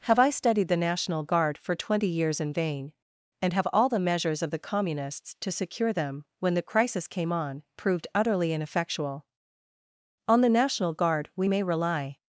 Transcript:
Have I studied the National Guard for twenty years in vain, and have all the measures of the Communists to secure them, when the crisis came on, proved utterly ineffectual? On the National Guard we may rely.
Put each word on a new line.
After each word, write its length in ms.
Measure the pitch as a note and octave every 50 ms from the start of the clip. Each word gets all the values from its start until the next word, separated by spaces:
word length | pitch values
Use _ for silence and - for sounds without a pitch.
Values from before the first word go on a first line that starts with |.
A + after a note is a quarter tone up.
| -
Have 120 | - A3+
I 140 | A#3+ B3+ C#4+
studied 360 | C#4 - - A#3+ A3 G#3+ F#3+
the 160 | D#3 F3+ E3+ E3+
National 380 | E3+ F3 F3 - - E3+ D#3
Guard 380 | D3+ - F3+ E3+ D#3+ D3+ C#3+ -
for 160 | _ - F3
twenty 320 | - - - G#3+ G#3 G#3+
years 340 | F#3 E3 E3 E3 D#3 D3+ -
in 120 | D#3 D3 D3
vain, 400 | E3 E3 D#3+ D3 C#3 C3+ D3+ _ _ _ _ _ _ _ _ _ _
and 100 | - F3+
have 140 | E3+ G3 F3+ -
all 160 | - G#3 B3 C4
the 100 | A#3+ G3
measures 460 | F3+ F3 F3 E3+ - E3 D#3 D3+ E3
of 80 | D3+
the 80 | D#3+ D3+
Communists 760 | - - - G3+ G3+ F3 D3+ D3 C#3 C#3 D3 - _ - - _
to 100 | - F#3+
secure 420 | E3+ - F#3 - - - A3+ A#3
them, 320 | G#3+ F3+ D3+ C#3 C3+ C#3+ D3+ _ _ _
when 160 | F#3 F#3 F3
the 80 | F3
crisis 460 | - - - G#3+ A#3+ B3 - F3+ - -
came 240 | - F#3 E3 E3
on, 320 | E3+ E3+ D#3 C#3 C3+ D3 _ _ _
proved 300 | - - G3+ F#3 E3+ - - -
utterly 380 | G3+ A3 A#3 G#3 F3+ F3 E3
ineffectual? 720 | D#3+ D#3 D3+ - - F3 E3+ - - - D3+ C#3 C#3 D3 _ _ _ _ _ _ _ _ _ _ _ _ _ _ _ _ _ _ _ _ _ -
On 120 | A3+ A#3+
the 100 | B3 A#3+
National 440 | A3+ A3+ B3+ C#4 - - F#3+ E3+ D#3+
Guard 360 | - F3 E3 D#3+ D3+ D3 - _
we 140 | F#3 F#3+
may 180 | G3 F#3+ G3+ G3
rely. 540 | F3+ E3+ D#3+ E3+ E3+ E3+ D3+ C#3 C3+ C#3 _ _ _ _